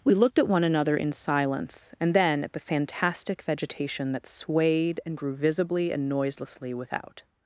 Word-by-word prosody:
We -, -, +6 dB
looked 245 Hz, +8 st, +5 dB
at -, -, +4 dB
one 180 Hz, -4 st, +4 dB
another 150 Hz, -2 st, +3 dB
in 150 Hz, -, -1 dB
silence, 140 Hz, -2 st, -2 dB
and 170 Hz, +2 st, +1 dB
then 165 Hz, -7 st, +5 dB
at -, -, -8 dB
the 155 Hz, -, -6 dB
fantastic 165 Hz, +6 st, -2 dB
vegetation 145 Hz, -3 st, -3 dB
that 130 Hz, -, -6 dB
swayed 160 Hz, +1 st, +1 dB
and 165 Hz, -1 st, -6 dB
grew 140 Hz, -3 st, -5 dB
visibly 170 Hz, +4 st, +1 dB
and 140 Hz, -1 st, -2 dB
noiselessly 135 Hz, -2 st, -4 dB
without. 125 Hz, +1 st, -7 dB
155 Hz, 170 wpm, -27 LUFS, 140-170 Hz, -, We